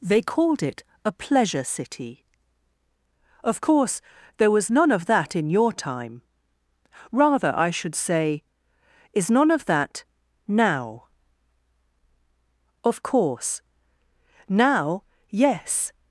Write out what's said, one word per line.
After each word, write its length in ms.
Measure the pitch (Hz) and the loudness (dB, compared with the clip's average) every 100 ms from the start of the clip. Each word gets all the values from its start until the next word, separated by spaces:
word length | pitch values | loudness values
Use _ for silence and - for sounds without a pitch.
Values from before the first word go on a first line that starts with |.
They 220 | 180 208 | 2 0
called 400 | - - 330 302 | 0 0 0 0
it 200 | 143 - _ _ | -2 -6 _ _
a 60 | - | -8
pleasure 520 | - - 269 214 143 | -6 0 2 2 -2
city. 640 | 131 - 127 - 120 - _ _ _ _ _ _ _ _ _ _ _ _ | -6 -8 -10 -10 -14 -14 _ _ _ _ _ _ _ _ _ _ _ _
Of 180 | 240 - | -6 -4
course, 400 | - 302 247 - _ - - _ | 2 2 2 -4 _ -20 -20 _
there 120 | 214 | 2
was 220 | 214 - | 2 2
none 200 | 240 330 | 2 4
of 140 | 202 | 2
that 300 | 170 214 147 | 2 0 0
in 120 | 180 156 | -4 0
your 220 | 190 233 | 2 2
time 500 | - 143 123 120 120 _ _ _ _ _ _ _ - - | -2 -8 -8 -10 -14 _ _ _ _ _ _ _ -20 -6
rather, 420 | 233 294 277 151 | 2 2 2 0
I 160 | - 170 | 0 -2
should 240 | 170 175 | -2 -6
say, 480 | - - 165 156 151 _ _ _ _ _ _ _ | -6 -2 0 0 -4 _ _ _ _ _ _ _
IS 180 | 208 175 | -4 2
none 180 | 240 311 | 4 4
of 160 | 320 | 2
that 380 | - 156 143 - - _ _ _ | 0 -2 -2 -8 -20 _ _ _
NOW. 640 | - 208 214 143 117 117 _ _ _ _ _ _ _ _ _ _ _ _ _ _ _ _ _ _ | -4 2 2 0 -6 -14 _ _ _ _ _ _ _ _ _ _ _ _ _ _ _ _ _ _
Of 180 | 233 - | -2 -2
course. 600 | - 262 165 120 - - _ _ _ _ _ _ _ _ - | -2 0 0 -2 -8 -10 _ _ _ _ _ _ _ _ -2
Now! 540 | 196 254 247 147 185 _ _ _ | 2 2 2 -2 -6 _ _ _
yes. 640 | 208 277 185 - - - _ _ | 0 0 0 -4 -6 -6 _ _